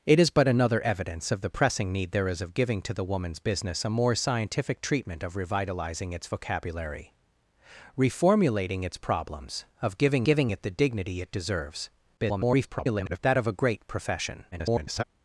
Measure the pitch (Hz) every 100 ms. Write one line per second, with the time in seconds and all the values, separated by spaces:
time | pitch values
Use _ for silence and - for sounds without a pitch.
0 | - 156 170 - 135 123 120 113 117 98
1 | 95 82 - 101 98 - 135 - 95 95
2 | 87 104 95 85 90 107 123 104 - 95
3 | 95 95 87 80 - 98 92 85 107 113
4 | 123 113 - 120 107 - - 131 - 143
5 | 101 82 90 95 87 101 95 90 82 85
6 | 92 87 - 104 - 92 90 82 78 73
7 | - _ _ _ _ _ - - - -
8 | 131 - 175 214 165 104 92 95 90 -
9 | - 90 80 76 67 - - _ 113 -
10 | 143 135 117 151 127 98 104 90 143 113
11 | 95 90 90 101 87 92 71 - - _
12 | _ _ 110 101 120 135 - - 127 104
13 | 90 90 135 131 113 98 127 104 - 101
14 | - 87 - - - 87 104 117 - -
15 | - _